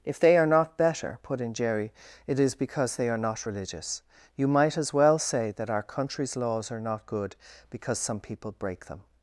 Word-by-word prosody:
"If 145 - -6
they 170 +1 +9
are 165 -2 +6
not 160 +1 +4
better," 165 -8 +1
put 135 -2 -5
in 115 -1 -4
Jerry, 110 -2 -2 0.3
"it 140 -1 -2
is 135 -2 +4
because 135 -2 -2
they 125 -2 0
are 115 - 0
not 110 0 -3
religious. 100 -4 -6 0.3
You 135 - 0
might 145 +2 +4
as 150 -2 -1
well 150 +2 +7
say 115 -8 0
that 115 +1 -6
our 105 -1 -1
country's 135 +3 -4
laws 115 -3 -2
are 115 -1 -7
not 110 -1 -5
good 105 -3 -5 0.4
because - - -4
some 110 -3 -2
people 110 +1 -11
break 100 -3 -8
them. - - -15
120 Hz, 210 wpm, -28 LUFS, 110-145 Hz, 0.4 s, they